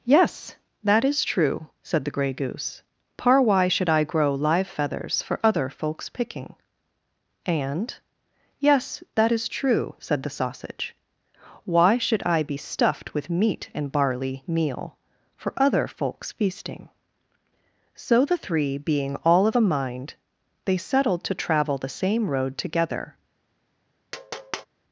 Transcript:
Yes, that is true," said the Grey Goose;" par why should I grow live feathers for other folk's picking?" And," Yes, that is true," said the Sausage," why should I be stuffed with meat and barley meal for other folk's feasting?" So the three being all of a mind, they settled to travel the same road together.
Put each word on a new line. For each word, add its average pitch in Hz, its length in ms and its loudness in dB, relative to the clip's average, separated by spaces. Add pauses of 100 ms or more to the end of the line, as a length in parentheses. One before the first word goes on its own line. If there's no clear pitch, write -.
Yes, - 520 2 (280)
that 208 220 4
is 285 180 0
true," 156 440 0 (160)
said 143 220 -2
the 143 60 -2
Grey 139 220 -2
Goose;" - 480 -6 (360)
par 262 240 4
why 196 260 4
should 175 220 0
I 156 140 4
grow 147 300 2
live 156 340 2
feathers - 540 -4
for - 220 -4
other 180 260 2
folk's - 400 -6
picking?" - 460 -8 (920)
And," 156 500 -2 (640)
Yes, 277 440 2 (120)
that 226 160 2
is 226 160 0
true," 214 520 0
said 135 240 -2
the 147 60 -2
Sausage," - 680 -6 (720)
why 180 320 4
should - 260 -2
I 165 200 2
be 143 140 -4
stuffed - 560 -2
with 147 160 -4
meat 180 440 0
and 143 180 -4
barley 135 560 0
meal 165 500 -2 (380)
for - 220 -6
other 226 300 2
folk's - 440 -6
feasting?" - 580 -4 (1040)
So 240 300 4
the 349 120 0
three 147 420 -2
being 143 460 -2
all 180 220 6
of 220 120 2
a 240 40 6
mind, 135 540 0 (520)
they 190 120 0
settled 254 460 0
to 185 100 -2
travel 151 440 0
the 135 100 -6
same 202 420 0
road 135 260 0
together. - 640 -4 (1700)